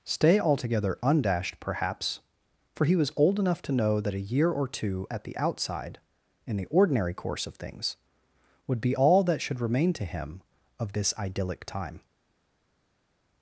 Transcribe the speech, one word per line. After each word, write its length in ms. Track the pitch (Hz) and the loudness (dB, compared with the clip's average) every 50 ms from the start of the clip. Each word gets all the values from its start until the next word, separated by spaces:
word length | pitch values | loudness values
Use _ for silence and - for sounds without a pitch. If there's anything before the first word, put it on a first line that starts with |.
| _ | _
Stay 360 | - - - - 160 190 208 | -8 0 4 6 6 6 6
altogether 580 | 202 165 143 117 - 113 117 107 101 95 92 - - | 4 2 2 2 2 0 0 2 2 0 -2 0 2
undashed 560 | 131 156 156 117 101 90 87 90 - - _ | 2 4 4 4 2 2 2 -2 -6 -10 _
perhaps, 600 | - - 95 - 92 92 95 - - - - - _ _ _ _ _ _ _ _ _ _ _ | -6 -6 -4 -2 -2 -4 -4 -4 -6 -8 -8 -8 _ _ _ _ _ _ _ _ _ _ _
for 100 | - 151 | -2 0
he 100 | 139 185 | 2 2
was 160 | 175 151 135 - | 2 0 0 2
old 240 | - 147 180 202 202 | 4 4 4 4 2
enough 220 | 196 185 170 - | 0 0 0 -2
to 100 | - - | -2 -2
know 280 | 139 123 110 107 107 107 | 0 2 2 2 2 2
that 120 | 104 107 95 | 0 -2 -2
a 60 | 98 | -2
year 300 | 98 98 120 135 156 175 | -4 -2 0 2 2 2
or 180 | 170 143 139 | 2 0 -4
two 400 | 123 - - - 101 95 92 92 - | -4 -4 -4 -2 -2 -2 -2 -4 -6
at 160 | - 104 _ | -8 -8 _
the 120 | - - | -8 -6
outside 640 | - 143 170 - - - - 90 76 62 - - - _ _ _ _ _ _ _ _ _ | -2 -2 -2 -2 -4 -6 -6 -6 -6 -6 -10 -12 -16 _ _ _ _ _ _ _ _ _
in 100 | - 107 | -4 -4
the 100 | 101 92 | -4 -4
ordinary 480 | - - 175 202 180 143 113 92 87 87 | 0 4 4 4 4 4 0 0 0 -2
course 320 | - - - 73 - - | -4 -6 -6 -6 -4 -8
of 100 | - - | -10 -10
things 400 | - - - - - - - - _ _ _ _ _ _ _ _ _ _ _ _ _ _ | -10 -12 -12 -10 -8 -8 -8 -8 _ _ _ _ _ _ _ _ _ _ _ _ _ _
would 140 | - 131 113 | -4 -4 0
be 140 | 110 123 | 0 0
all 300 | 123 - 135 151 175 196 185 | 2 4 6 6 6 6 4
that 160 | 175 165 135 | 2 0 -2
should 200 | - - 135 120 | -2 -6 -4 -2
remain 320 | 120 110 117 131 160 185 | 0 0 2 2 2 2
to 120 | 170 - 98 | 0 -2 -4
him 380 | 85 - 82 69 71 82 95 _ _ _ _ _ _ _ - | -4 -4 -6 -6 -6 -10 -14 _ _ _ _ _ _ _ -8
of 140 | 117 104 | -6 -4
this 220 | 101 104 101 - - - | -2 -2 -2 -2 -4 -4
idyllic 460 | 104 95 95 - 95 92 87 - - | -6 -4 -2 -2 -2 -2 -4 -8 -10
time. 360 | - - 98 92 76 - - _ _ _ _ _ _ _ _ _ _ _ _ _ _ _ _ _ _ _ _ _ _ _ _ _ _ _ _ | -8 -8 -6 -8 -8 -10 -14 _ _ _ _ _ _ _ _ _ _ _ _ _ _ _ _ _ _ _ _ _ _ _ _ _ _ _ _